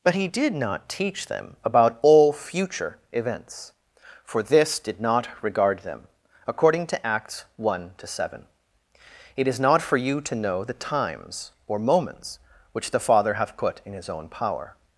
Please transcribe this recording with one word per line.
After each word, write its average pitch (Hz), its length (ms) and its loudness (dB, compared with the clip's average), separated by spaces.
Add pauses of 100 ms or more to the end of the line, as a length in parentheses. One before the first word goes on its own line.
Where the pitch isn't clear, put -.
But 175 120 4
He 190 120 -2
did 240 280 -2
not 117 340 -4
teach - 400 -6
them 98 360 -8
about 117 380 4
all 151 300 8
future 170 640 -6 (140)
events: 113 640 -8 (500)
for - 180 -2
this 151 380 4
did 104 220 -8
not 117 260 2 (140)
regard 98 380 2
them 76 280 -12 (400)
according 160 400 2
to - 200 -4
Acts - 360 -4 (140)
one 92 400 -2
to 104 100 -16
seven: - 360 -8 (920)
"It 131 100 -2
is 127 140 0
not 143 220 6
for - 160 0
you 135 240 -2
to 135 140 -6
know 98 280 -4
the 117 180 -10
times 85 720 -8 (160)
or 104 120 -4
moments 127 600 -2 (320)
which - 200 -8
the 120 120 -2
Father 107 300 4
hath 104 240 -4
put - 280 -4
in 101 60 -12
His 95 160 -12
own 80 220 -10
power." 82 480 -6 (200)